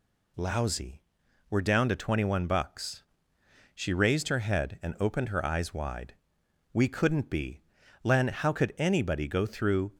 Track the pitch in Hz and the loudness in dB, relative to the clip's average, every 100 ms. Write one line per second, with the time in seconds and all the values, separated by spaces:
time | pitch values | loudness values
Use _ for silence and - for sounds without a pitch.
0 | _ _ _ - 92 110 117 - 64 - | _ _ _ -6 -2 0 0 -2 -8 -14
1 | _ _ _ _ _ 101 92 107 123 92 | _ _ _ _ _ 0 4 4 4 0
2 | - 107 101 95 87 92 73 - - - | 0 2 2 0 2 0 0 -8 -12 -12
3 | _ _ _ _ _ - - - - 90 | _ _ _ _ _ -20 -20 -8 -2 4
4 | 104 151 - 135 110 95 71 - 85 - | 4 2 0 -2 0 0 0 -6 -8 -2
5 | 104 143 123 98 71 82 85 80 71 62 | -2 0 -4 -2 -2 -2 -2 -4 -6 -6
6 | 62 - _ _ _ _ _ 110 131 - | -12 -18 _ _ _ _ _ 0 0 2
7 | 160 156 - 80 65 65 _ _ - - | 2 2 -2 -4 -4 -10 _ _ -20 -6
8 | 113 131 127 - 151 151 120 - 160 190 | 2 2 2 0 -2 0 -2 0 0 2
9 | 87 76 73 92 107 - 104 95 95 | 0 -2 0 -2 -2 -2 0 0 0